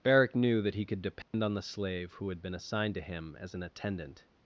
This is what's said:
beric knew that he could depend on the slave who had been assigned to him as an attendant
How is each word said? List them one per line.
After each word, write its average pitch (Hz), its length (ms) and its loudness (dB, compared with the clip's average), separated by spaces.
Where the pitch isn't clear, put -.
beric 131 320 6
knew 120 260 6
that 101 140 0
he 104 100 0
could 101 160 -4
depend 101 420 -2
on 104 100 2
the 101 80 -2
slave 92 520 -4
who 98 160 -6
had 90 120 -6
been 90 140 -6
assigned 107 400 -2
to 92 60 -4
him 82 380 -10
as 92 140 -12
an 90 80 -6
attendant 87 640 -8